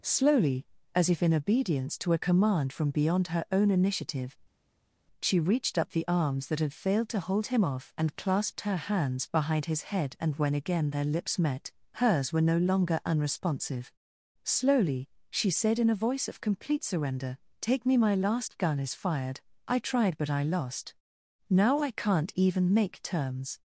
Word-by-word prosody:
Slowly, 180 - +3 0.3
as 180 -1 +4
if 175 - +1
in 170 -2 +4
obedience 160 - 0
to 170 - +1
a - - +4
command 180 -5 +2
from 150 -1 -1
beyond 160 +5 +1
her 165 0 -2
own 200 +2 +4
initiative, 155 -9 0 0.9
she 185 - +3
reached 200 +7 +1
up 165 - 0
the 165 0 -2
arms 145 -6 0
that 155 0 -2
had 150 -2 -1
failed 210 +6 -1
to 220 - -2
hold 195 +4 -1
him 240 -6 +2
off 130 -4 -5
and 155 -1 -1
clasped 200 +2 -1
her 205 -2 -1
hands 145 -9 -1
behind 155 -1 0
his 160 -2 -2
head 170 -10 -3
and 155 -2 -2
when 145 -1 +1
again 150 0 -1
their 145 0 -2
lips 155 +4 -1
met 145 -6 -1 0.3
hers 175 - +2
were 160 - +2
no 165 +1 +4
longer 180 -2 +2
unresponsive. 145 -4 -2 0.5
Slowly 185 - +2 0.2
she 200 - +1
said 220 +6 +2
in 230 -1 +4
a 220 -1 -1
voice 260 +4 0
of - - -10
complete 250 +8 -2
surrender, 135 -6 -3 0.2
"Take 250 +2 0
me 260 0 +4
my 215 -3 +4
last 205 +5 -1
gun 160 -7 0
is 135 -1 -3
fired. 135 -7 -3 0.3
I 250 +1 +1
tried 225 -8 +1
but 150 -1 -3
I 145 0 0
lost 150 -6 -3 0.6
Now 215 +10 +5
I 290 -2 0
can't 195 -6 0
even 185 0 +3
make 210 -2 +1
terms." 135 -5 -4
170 Hz, 175 wpm, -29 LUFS, 145-205 Hz, 0.9 s, Now